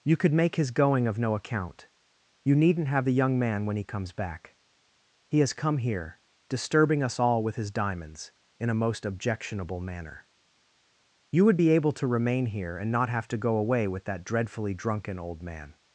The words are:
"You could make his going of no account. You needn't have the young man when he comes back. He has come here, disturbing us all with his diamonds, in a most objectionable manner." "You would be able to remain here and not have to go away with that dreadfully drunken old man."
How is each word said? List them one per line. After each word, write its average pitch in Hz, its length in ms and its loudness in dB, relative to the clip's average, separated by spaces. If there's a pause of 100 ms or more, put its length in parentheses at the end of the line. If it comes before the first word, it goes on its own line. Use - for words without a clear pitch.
"You 156 140 4
could 156 160 4
make 165 220 2
his 139 160 0
going 135 360 4
of 110 120 -2
no 113 160 2
account. 101 520 -6 (560)
You 139 120 4
needn't 160 320 4
have 135 180 0
the 131 100 2
young 131 240 2
man 110 280 0
when 104 100 -2
he 104 80 -4
comes 95 300 -6
back. 87 420 -8 (720)
He 151 120 2
has 135 140 2
come 151 260 -2
here, 98 420 -4 (260)
disturbing 147 560 2
us 120 160 -4
all 120 240 2
with 110 140 -2
his 104 140 -4
diamonds, 90 600 -6 (300)
in 117 80 -2
a 113 60 0
most 113 300 -2
objectionable 98 760 -4
manner." 85 480 -12 (1040)
"You 170 140 4
would 208 120 6
be 165 140 4
able 156 240 4
to 139 140 -2
remain 120 400 0
here 92 280 -6
and 107 160 -4
not 120 160 0
have 117 220 -4
to 117 80 -4
go 113 180 0
away 110 320 2
with 92 160 -4
that 92 220 -6
dreadfully 110 480 -2
drunken 104 440 -4
old 87 240 -10
man." 78 340 -12 (180)